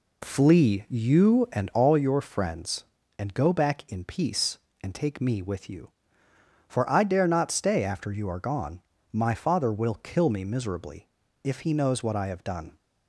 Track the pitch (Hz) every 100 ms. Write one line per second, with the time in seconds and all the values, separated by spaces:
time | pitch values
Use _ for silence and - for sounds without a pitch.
0 | _ _ - - 143 175 127 98 - 123
1 | 113 156 208 240 233 107 98 113 131 156
2 | 135 139 - - 87 82 85 - _ _
3 | _ - 101 - 147 175 143 147 - 95
4 | 87 - 156 101 - - _ _ 95 -
5 | 147 - 127 107 92 98 - 95 - _
6 | _ _ _ _ _ _ _ - 123 156
7 | 208 190 180 170 160 - 190 208 98 98
8 | 104 104 101 90 117 143 73 87 _ _
9 | _ 110 113 110 156 180 123 104 117 107
10 | - - 165 101 95 123 120 87 78 80
11 | _ _ _ _ 135 131 165 151 135 127
12 | 113 107 98 90 - 87 78 _ _ _